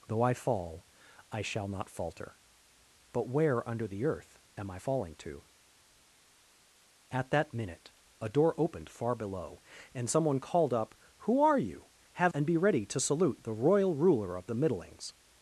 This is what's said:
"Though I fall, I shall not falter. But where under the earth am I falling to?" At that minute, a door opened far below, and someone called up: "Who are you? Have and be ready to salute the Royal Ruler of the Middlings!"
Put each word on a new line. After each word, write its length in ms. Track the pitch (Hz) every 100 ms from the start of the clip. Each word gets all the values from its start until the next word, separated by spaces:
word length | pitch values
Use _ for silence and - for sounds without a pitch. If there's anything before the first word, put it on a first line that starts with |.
| -
"Though 140 | 110
I 120 | 123
fall, 520 | 123 - 107 87 82 - - - - -
I 100 | 110
shall 260 | 101 110 101
not 220 | 98 -
falter. 500 | - 85 - - - _ _ _ _ _ _ _
But 140 | 123 120
where 400 | 135 160 120 -
under 180 | 113 110
the 180 | 98
earth 340 | 147 - - - _ -
am 140 | 98
I 80 | 92
falling 400 | - 135 90 80
to?" 260 | 82 71 - _ _ _ _ _ _ _ _ _ _ _ _ _ _ _ _
At 200 | 131 131
that 220 | 147 151
minute, 380 | 117 101 82 - _ _ _
a 80 | 113
door 260 | 139 160 -
opened 320 | 165 82 80
far 240 | - 120
below, 480 | 117 104 95 78 73 - - -
and 160 | 131 120
someone 300 | 160 160 135
called 340 | - 180 147
up: 220 | 120 113 - - _
"Who 160 | - 262
are 180 | 302 277
you? 280 | 98 - - _ _
Have 200 | - 180
and 140 | 143 147
be 80 |
ready 300 | 165 202 160
to 140 | 101 139
salute 420 | - 147 175 151
the 80 | -
Royal 420 | 110 139 202 190
Ruler 440 | 143 180 127 95 90
of 100 | -
the 80 |
Middlings!" 580 | 117 156 98 80 - - - _ _